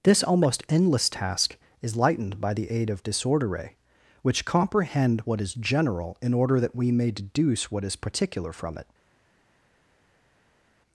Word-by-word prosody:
This 200 +1 +7
almost 170 -8 +3
endless 160 -5 +4
task - - 0 0.3
is 115 -2 -4
lightened 115 -7 +1
by 105 0 -1
the 110 +1 -5
aid 115 -1 -1
of 100 -3 -5
disordere, 110 -1 -1 0.5
which 130 -1 +1
comprehend 150 - +2
what 115 -2 -2
is 95 -3 -4
general 115 - -1
in 125 -1 0
order 130 +1 +3
that 120 -1 -1
we 125 0 0
may 120 -1 +2
deduce 110 +7 -1
what 100 -1 -4
is 95 -1 -3
particular 100 - -4
from - - -9
it. - - -14
120 Hz, 150 wpm, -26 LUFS, 105-145 Hz, 0.5 s, This